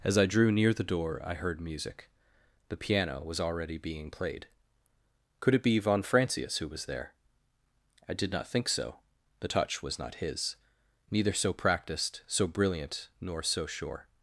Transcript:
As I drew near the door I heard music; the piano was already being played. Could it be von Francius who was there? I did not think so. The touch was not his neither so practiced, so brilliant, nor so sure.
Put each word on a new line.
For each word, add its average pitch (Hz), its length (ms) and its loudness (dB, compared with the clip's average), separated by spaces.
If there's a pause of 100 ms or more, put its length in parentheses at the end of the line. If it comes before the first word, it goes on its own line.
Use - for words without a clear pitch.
As 98 140 4
I 98 80 8
drew 110 260 6
near 107 220 6
the 104 100 -2
door 85 400 -2
I 87 120 -4
heard 85 260 -4
music; 78 480 -8 (600)
the 98 80 -6
piano 82 460 0
was 82 160 -6
already 82 380 -2
being 78 340 -8
played. - 360 -6 (920)
Could 131 160 6
it 127 80 2
be 113 160 6
von 101 240 4
Francius - 540 2
who 80 100 -2
was 76 180 -8
there? 67 280 -6 (960)
I 87 60 -4
did 98 180 -2
not 85 160 -4
think 123 200 -2
so. - 300 -4 (420)
The - 80 -6
touch - 380 0
was 73 160 -6
not 64 160 -8
his - 400 -6 (560)
neither 104 220 4
so 95 200 0
practiced, - 760 0
so - 200 2
brilliant, 85 600 -2 (120)
nor 82 220 -6
so - 220 -2
sure. - 420 -8 (160)